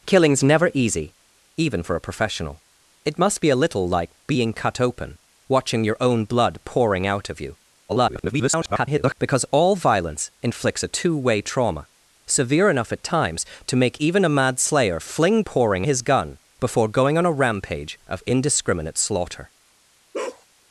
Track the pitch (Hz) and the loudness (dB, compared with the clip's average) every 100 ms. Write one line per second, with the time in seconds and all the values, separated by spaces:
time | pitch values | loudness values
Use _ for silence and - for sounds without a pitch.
0 | - 190 160 135 135 156 170 139 117 85 | 4 6 6 6 4 4 2 2 0 -2
1 | 76 _ _ _ _ - 165 101 85 82 | -8 _ _ _ _ -4 -2 -2 -4 -4
2 | - - 110 - 78 73 _ _ _ _ | -4 -4 -4 -4 -8 -10 _ _ _ _
3 | - 147 190 - 160 127 165 104 90 87 | -8 0 0 2 2 2 2 0 0 0
4 | 85 _ - 123 113 104 117 - 123 - | -2 _ -2 0 0 -2 -4 0 -2 -2
5 | 65 - _ _ _ 131 - 117 110 110 | -12 -14 _ _ _ -2 0 -2 -2 0
6 | 127 117 107 120 107 85 - 139 113 92 | 0 0 0 0 0 -2 -6 0 2 2
7 | 98 101 - 82 69 - _ _ - 107 | 0 -2 -6 -10 -12 -14 _ _ -4 0
8 | 120 123 - 131 - 165 - - 131 147 | 0 0 -4 -2 0 -2 -2 -4 -2 0
9 | 160 - 127 131 - 143 180 202 147 104 | -2 -2 -2 -2 2 2 2 2 2 2
10 | 82 76 - _ 120 - 117 - 92 - | 0 -6 -10 _ -6 -2 -4 -2 -6 -2
11 | 175 156 127 107 - - 117 78 - _ | -2 0 0 0 0 -2 0 -2 -10 _
12 | _ _ - - 120 147 202 139 - 101 | _ _ -4 -2 2 2 4 2 -2 -6
13 | - 170 107 82 - - - 127 127 - | -2 -2 -2 -4 -10 -12 -2 2 2 2
14 | 151 196 175 147 131 127 - 147 110 82 | 0 2 2 2 2 0 0 2 2 -2
15 | - - 165 220 - 139 113 92 131 127 | -6 0 2 2 0 0 2 2 0 0
16 | - 127 78 67 _ _ 127 127 110 117 | 0 0 -2 -12 _ _ -2 0 0 2
17 | 135 160 175 143 127 101 - 76 76 - | 2 2 0 2 0 0 -4 -8 -8 -16
18 | - 90 - 131 147 - - 90 78 - | -10 -8 0 0 2 -2 -2 -2 -2 -4
19 | - 98 87 - - _ _ _ _ _ | -2 -2 -4 -10 -18 _ _ _ _ _
20 | _ 587 523 - _ _ _ | _ -10 -10 -12 _ _ _